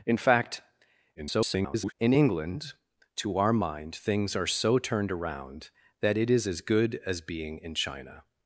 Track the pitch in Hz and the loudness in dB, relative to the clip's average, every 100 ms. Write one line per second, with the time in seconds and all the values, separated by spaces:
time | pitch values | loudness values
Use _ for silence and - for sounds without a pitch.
0 | - 117 - 120 - - _ _ _ _ | 2 2 6 4 2 -10 _ _ _ _
1 | _ - 73 110 113 95 98 113 98 _ | _ -12 -2 0 2 0 0 -2 -4 _
2 | 117 139 143 85 78 113 156 - _ _ | 4 6 4 2 -4 -6 -10 -16 _ _
3 | _ - 104 92 104 117 85 76 78 - | _ -6 -2 2 2 2 0 -6 -12 -6
4 | - 104 101 101 85 - 110 127 - 110 | -2 0 0 -2 -2 0 2 0 0 -2
5 | 101 87 85 71 67 73 - _ _ _ | -2 -4 -6 -8 -10 -14 -18 _ _ _
6 | 104 104 117 123 104 82 - 107 117 113 | 0 2 4 2 2 -4 0 2 2 -2
7 | - 90 80 82 78 78 87 78 - 69 | -6 -6 -6 -8 -8 -8 -6 -4 -4 -6
8 | 65 76 _ _ | -14 -20 _ _